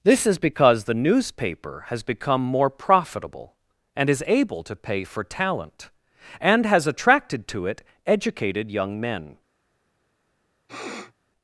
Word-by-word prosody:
This 255 - +6
is 200 -6 +2
because 120 -8 +4
the 115 - -2
newspaper 195 - -2
has 120 -2 -6
become 130 +4 -1
more 130 +2 +1
profitable, 185 +6 0 0.4
and 140 0 0
is 140 -2 +1
able 220 - 0
to - - -10
pay 95 -1 -6
for 110 +3 -8
talent, 185 - -5 0.5
and 220 +7 +5
has 190 -7 +3
attracted 250 - +3
to - - -6
it - - -6 0.2
educated 110 - -1
young 100 0 -4
men. 105 -11 -7
140 Hz, 125 wpm, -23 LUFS, -, 0.5 s, This